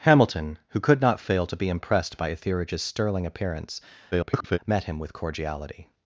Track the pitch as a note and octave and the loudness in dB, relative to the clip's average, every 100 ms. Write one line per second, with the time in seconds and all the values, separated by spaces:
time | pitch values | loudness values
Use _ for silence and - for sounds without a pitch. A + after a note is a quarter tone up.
0 | - D3 A2+ E2+ D#2 D#2 _ A2 - C#3+ | 8 8 6 2 -8 -10 _ -2 2 4
1 | B2+ - - F#2+ F2 E2+ F#2+ F2 - G2+ | 4 2 0 0 0 -2 -2 -2 0 0
2 | - - D#2+ D#2+ G2 F2+ E2+ E2+ - - | 0 -6 -6 -4 -4 -4 -4 -6 -6 -4
3 | G#2+ F#2+ E2+ - F#2+ D#2 - - - - | -2 -2 -6 -4 -6 -4 -10 -14 -18 -20
4 | - F2 - - - F2+ - G#2 F2+ D#2 | -4 -2 0 -4 -2 -4 0 -2 -2 -8
5 | D#2 - E2 D#2 D#2 D2 D2 - E2 _ | -10 -8 -8 -6 -8 -8 -10 -16 -20 _